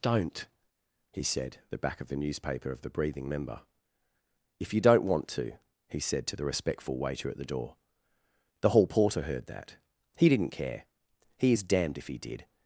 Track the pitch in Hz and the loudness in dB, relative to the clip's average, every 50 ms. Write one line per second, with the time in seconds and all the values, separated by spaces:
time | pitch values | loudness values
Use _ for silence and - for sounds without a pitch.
0 | - 208 117 107 87 - _ - - _ _ _ _ _ _ _ _ _ _ _ | 0 2 2 2 2 0 _ -10 -14 _ _ _ _ _ _ _ _ _ _ _
1 | _ _ - - 71 - - - 65 64 - - _ _ - - - 69 67 - | _ _ -10 -6 -4 -4 -2 -2 -4 -6 -10 -16 _ _ -8 -4 -4 -4 -4 -6
2 | 65 62 69 69 73 73 71 - - 76 67 64 - 67 65 62 - - - - | -8 -8 -6 -4 -4 -4 -6 -6 -6 -6 -6 -6 -6 -8 -10 -8 -10 -8 -4 -2
3 | 76 76 71 69 65 69 73 73 69 62 55 52 _ _ _ _ _ _ _ _ | -2 -2 -4 -6 -8 -6 -6 -6 -6 -8 -10 -12 _ _ _ _ _ _ _ _
4 | _ _ _ _ _ _ _ _ _ _ _ _ - - 107 107 98 120 120 113 | _ _ _ _ _ _ _ _ _ _ _ _ -10 -2 -2 4 6 8 8 8
5 | - 95 90 76 - - - - 62 57 - - _ _ _ _ _ _ - 76 | 4 2 0 -2 -2 -4 -6 -6 -6 -6 -8 -16 _ _ _ _ _ _ -8 -6
6 | - - - 69 - - - - 73 71 67 - - 82 - - - 67 65 64 | -4 -2 -4 -4 -4 -6 -8 -4 -6 -4 -4 -2 -2 -4 -4 -4 -6 -6 -4 -4
7 | 69 67 67 - - 65 - - 69 65 69 64 58 53 - _ _ _ _ _ | -4 -4 -4 -4 -6 -8 -6 -8 -8 -6 -6 -6 -6 -8 -12 _ _ _ _ _
8 | _ _ _ _ _ _ _ _ _ _ _ _ - 104 104 113 95 - - 110 | _ _ _ _ _ _ _ _ _ _ _ _ 2 8 8 8 6 8 4 4
9 | 107 104 - 90 71 78 69 62 - - 53 50 - - - _ _ _ _ _ | 4 4 2 -2 -4 -4 -6 -6 -6 -10 -14 -14 -14 -16 -20 _ _ _ _ _
10 | _ _ _ - 170 165 139 110 87 - - - 73 64 58 52 - _ _ _ | _ _ _ 4 6 6 6 4 2 -4 -4 -6 -6 -6 -6 -8 -12 _ _ _
11 | _ _ _ _ _ _ _ _ - 127 120 107 98 90 98 92 87 76 69 - | _ _ _ _ _ _ _ _ 2 2 2 2 2 2 2 2 2 0 -4 -8
12 | - - 69 58 - 58 57 55 - _ _ _ _ | -10 -10 -12 -10 -10 -10 -10 -12 -12 _ _ _ _